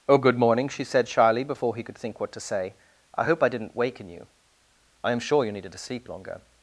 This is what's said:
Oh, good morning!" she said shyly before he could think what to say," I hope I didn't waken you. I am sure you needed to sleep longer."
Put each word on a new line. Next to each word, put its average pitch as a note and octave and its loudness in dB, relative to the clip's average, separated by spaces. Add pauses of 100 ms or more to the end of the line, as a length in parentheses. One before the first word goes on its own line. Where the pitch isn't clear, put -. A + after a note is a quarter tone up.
Oh, C#3 10
good B2+ 4
morning!" A#2+ 2
she C#3 -8
said A#2+ 0
shyly A2+ 4
before B2+ -4
he A#2 -8
could A2+ -14
think A2 -10
what G2+ -6
to - -16
say," G2 -6 (400)
I A#2+ -2
hope D#3+ 2
I B2+ 4
didn't A2 -6
waken A#2+ -4
you. E2+ -16 (760)
I A2+ 0
am A#2+ 0
sure C#3+ 2
you G#2+ -4
needed F#2+ -12
to F#2 -18
sleep - -12
longer." F2+ -12 (220)